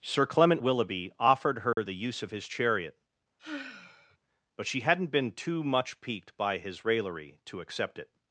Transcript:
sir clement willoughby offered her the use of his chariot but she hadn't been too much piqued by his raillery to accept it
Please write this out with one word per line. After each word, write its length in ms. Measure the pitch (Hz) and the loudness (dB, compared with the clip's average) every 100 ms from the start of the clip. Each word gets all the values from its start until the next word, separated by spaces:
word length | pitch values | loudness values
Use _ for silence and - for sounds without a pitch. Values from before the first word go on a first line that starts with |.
sir 240 | - - | -2 0
clement 380 | 139 - 165 170 | 2 6 6 6
willoughby 500 | 120 127 98 95 90 _ | 2 2 0 -2 -6 _
offered 400 | 117 135 151 123 | 4 4 2 -2
her 240 | 120 113 | 0 0
the 140 | 98 92 | -2 -4
use 260 | 120 117 | -6 -6
of 100 | 104 | -8
his 160 | 104 - | -8 -10
chariot 500 | - 120 107 82 _ _ _ _ _ 311 294 262 - - - _ _ _ _ _ | 0 2 2 -2 _ _ _ _ _ -12 -10 -10 -16 -20 -20 _ _ _ _ _
but 120 | - - | -10 -6
she 140 | 131 | 0
hadn't 300 | 123 180 175 | 2 2 2
been 220 | 143 123 | 0 0
too 300 | - - 165 | -4 -4 -2
much 360 | 147 127 127 - | 2 0 0 -10
piqued 340 | - 107 - - | -8 -8 -10 -4
by 200 | 101 95 | -2 -2
his 280 | 98 87 | -6 -4
raillery 540 | 113 113 98 82 76 - | 0 0 0 -8 -12 -18
to 160 | - 95 | -14 -12
accept 380 | 85 - 98 - | -10 -6 -6 -8
it 100 | - _ _ | -16 _ _